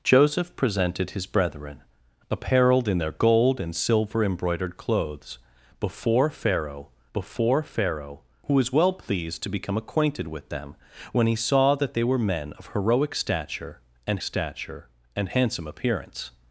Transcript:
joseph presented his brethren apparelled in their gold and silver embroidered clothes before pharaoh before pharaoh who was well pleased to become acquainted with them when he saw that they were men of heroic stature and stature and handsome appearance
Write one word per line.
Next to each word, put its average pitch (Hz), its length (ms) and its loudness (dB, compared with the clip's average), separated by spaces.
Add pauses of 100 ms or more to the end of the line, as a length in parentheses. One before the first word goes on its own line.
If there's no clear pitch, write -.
joseph 147 520 4
presented 92 560 0
his 92 160 -6
brethren 73 560 -2 (460)
apparelled 127 580 4
in 95 100 2
their 80 140 0
gold 113 480 4
and 82 160 -4
silver 110 480 0
embroidered 90 540 -2
clothes 82 600 -2 (420)
before 117 500 2
pharaoh 78 600 -2 (240)
before 117 500 0
pharaoh 76 600 -4 (240)
who 143 60 0
was 135 200 2
well 175 200 4
pleased 85 500 -4
to 101 60 -6
become 101 280 -4
acquainted 131 500 -2
with 78 220 -10
them 73 260 -8 (360)
when 117 160 2
he 113 80 2
saw 135 400 2
that 139 200 -2
they 117 80 0
were 127 160 2
men 82 340 -2
of - 200 -18
heroic 117 420 0
stature 78 680 -6 (260)
and 104 140 0
stature - 680 -8 (260)
and 101 120 -2
handsome 113 400 -2
appearance - 640 -4 (180)